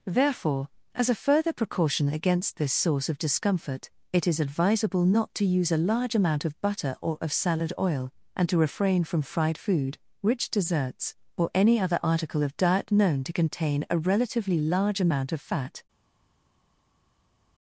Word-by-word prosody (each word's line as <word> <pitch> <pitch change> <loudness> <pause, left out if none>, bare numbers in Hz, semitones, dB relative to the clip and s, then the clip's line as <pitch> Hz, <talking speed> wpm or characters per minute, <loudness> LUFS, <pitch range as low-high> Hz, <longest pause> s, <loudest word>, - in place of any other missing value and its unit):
Therefore, 180 - 0 0.3
as 245 0 +1
a 245 - +3
further 310 +8 +2
precaution 160 - 0
against 180 +5 0
this 145 -4 0
source 140 -5 +2
of 150 -3 -3
discomfort, 155 -2 -1 0.2
it 180 0 +1
is 165 -2 +1
advisable 180 +6 +1
not 215 +5 +2
to 205 - +1
use 180 -2 +2
a 165 - +3
large 225 +8 0
amount 160 -8 +2
of 155 -2 -4
butter 200 -10 -2
or 160 -1 -2
of 160 - -3
salad 165 0 0
oil, 140 -9 -1 0.2
and 180 -2 +1
to 175 - +2
refrain 180 +4 +2
from 165 -1 -1
fried 160 +2 -1
food, 150 -8 -2 0.2
rich 235 +4 0
desserts, 165 - -1 0.2
or 170 -1 0
any 220 +5 +5
other 180 -3 +1
article 160 -2 0
of 140 -1 -3
diet 185 +3 +2
known 190 -10 +3
to 170 - -6
contain 155 -3 -1
a 170 - +2
relatively 200 0 0
large 190 +6 +1
amount 145 -5 0
of 155 - -3
fat. 130 -2 -5
170 Hz, 160 wpm, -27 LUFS, 150-200 Hz, 0.3 s, any